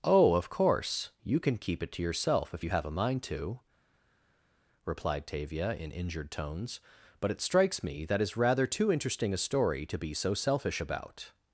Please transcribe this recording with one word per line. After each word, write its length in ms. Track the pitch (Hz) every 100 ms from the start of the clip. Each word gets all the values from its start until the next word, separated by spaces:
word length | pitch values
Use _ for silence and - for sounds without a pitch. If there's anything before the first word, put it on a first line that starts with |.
"Oh, 300 | - 190 135
of 160 | 85 -
course, 640 | - 190 98 - - - _
you 160 | - 139
can 180 | 147 117
keep 260 | - 82
it 80 | -
to 80 | -
yourself 540 | 85 82 - 120 73
if 100 | 85
you 60 | 85
have 180 | 87 76
a 60 |
mind 320 | 80 117 131
to," 380 | - 71 76 123 _ _ _ _ _ _ _ _ _ _ _ _
replied 420 | - 78 82 73
Tavia 480 | - 76 73 78 95
in 140 | 113 80
injured 420 | - 87 82 73
tones, 500 | - 76 80 117 - - - - _
"but 100 | -
it 80 | 101
strikes 420 | - 185 190 -
me 220 | - 73
that 180 | 78 101
is 140 | 104
rather 320 | 113 120 127 131
too 240 | - 214
interesting 420 | 160 - - 110
a 40 | 95
story 480 | - 139 104 69
to 120 | 73 82
be 160 | 80
so 200 | 76 -
selfish 480 | 101 - 139 95 -
about." 520 | - 69 - - - _ _